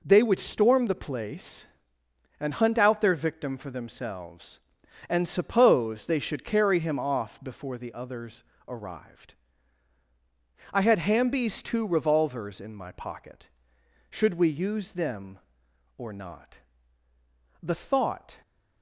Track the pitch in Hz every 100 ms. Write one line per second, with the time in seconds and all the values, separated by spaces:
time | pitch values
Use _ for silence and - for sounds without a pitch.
0 | 139 196 233 190 - - 214 262 233 -
1 | - 127 107 143 - - - _ _ _
2 | _ _ _ _ 151 143 226 226 208 214
3 | 202 165 160 - 139 135 143 123 117 -
4 | 120 95 85 85 - - _ _ _ -
5 | - 175 175 - - 220 247 143 113 110
6 | - 156 - 151 - 208 208 185 160 139
7 | 139 135 113 - 135 - 139 123 120 113
8 | 127 123 117 - _ _ - 120 101 85
9 | - - - _ _ _ _ _ _ _
10 | _ _ _ _ _ _ - 196 196 208
11 | 156 220 254 262 233 - - 226 214 165
12 | 151 156 156 123 104 - 107 107 90 -
13 | 101 85 78 - - _ _ _ _ _
14 | _ - 214 170 170 143 190 214 190 175
15 | 156 104 98 98 _ _ _ _ _ -
16 | 120 101 92 76 67 - _ _ _ _
17 | _ _ _ _ _ _ 156 170 - 269
18 | 180 98 - - _ _ _ _